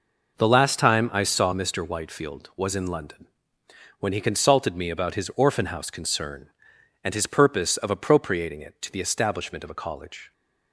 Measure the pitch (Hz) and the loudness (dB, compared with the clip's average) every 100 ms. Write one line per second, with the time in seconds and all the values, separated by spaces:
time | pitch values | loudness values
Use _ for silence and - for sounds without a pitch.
0 | _ _ _ _ 110 123 139 - 135 110 | _ _ _ _ 6 6 6 4 6 6
1 | 117 101 98 - 95 92 92 - 82 82 | 2 0 0 2 2 2 -4 -4 -6 -6
2 | 78 - 78 69 - - 95 98 92 82 | -8 -8 -10 -10 -16 -4 -2 -2 -2 -6
3 | 76 - 90 _ _ _ _ - - _ | -8 -18 -20 _ _ _ _ -20 -20 _
4 | 101 101 117 101 - 139 120 87 87 82 | -4 -2 -2 2 4 4 2 -4 -4 -2
5 | 87 104 90 - 139 - 95 82 - - | -2 -2 -6 2 2 2 -4 -6 -10 -8
6 | 80 - 73 69 67 _ _ _ _ _ | -6 -6 -6 -12 -18 _ _ _ _ _
7 | 95 107 - - 143 101 87 - 104 98 | -6 -4 0 4 4 4 -2 -2 -2 -4
8 | - 151 - 90 82 76 73 _ - 98 | 4 4 4 -4 -4 -8 -14 _ -10 -6
9 | 87 - 110 90 - 80 76 78 85 73 | -4 -2 -2 -2 -8 -12 -12 -10 -10 -10
10 | 76 - - _ _ _ _ | -12 -18 -20 _ _ _ _